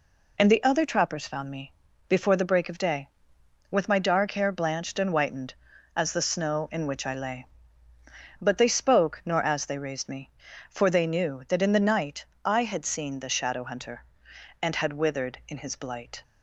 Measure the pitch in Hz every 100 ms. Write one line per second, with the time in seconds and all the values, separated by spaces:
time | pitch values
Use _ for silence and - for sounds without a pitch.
0 | _ _ _ - 202 226 262 277 311 220
1 | 175 151 - 139 139 139 135 _ _ _
2 | _ 185 202 190 180 180 175 170 180 143
3 | 139 _ _ _ _ _ _ 196 190 196
4 | 185 185 202 202 202 180 160 160 - -
5 | 190 156 143 135 127 - _ - _ -
6 | 160 175 - - 156 151 156 165 151 135
7 | 135 135 131 127 - - - _ - -
8 | - - - - 196 190 233 - - 240
9 | 156 - 170 165 151 143 - 143 139 135
10 | - 135 135 _ - - - - 196 170
11 | 165 165 170 131 131 180 196 208 202 214
12 | 147 - - _ 196 220 233 190 - -
13 | 143 135 131 - 127 127 127 127 120 120
14 | - _ - - - - 170 - 156 147
15 | 156 147 127 - - 143 139 - 135 120
16 | 120 - _ _